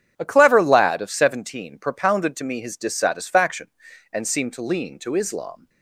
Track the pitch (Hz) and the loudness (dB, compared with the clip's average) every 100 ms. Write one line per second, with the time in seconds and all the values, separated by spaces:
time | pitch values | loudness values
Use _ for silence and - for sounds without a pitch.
0 | _ _ 165 277 285 233 160 127 95 87 | _ _ 0 6 8 6 6 6 6 0
1 | 101 - 143 123 104 127 85 71 143 131 | -6 0 0 0 -12 -12 -14 -8 -10 -2
2 | 185 202 165 139 131 123 117 - 113 - | -2 0 -2 -6 -8 -8 -10 -8 -8 -2
3 | 98 87 - 185 175 - - _ - - | -2 -2 -2 0 0 -6 -16 _ -20 -20
4 | _ 107 113 - 123 123 117 180 98 69 | _ -8 -4 -4 -4 -8 -6 -4 -6 -10
5 | 120 165 208 85 52 50 _ _ | -6 -4 -4 -8 -12 -16 _ _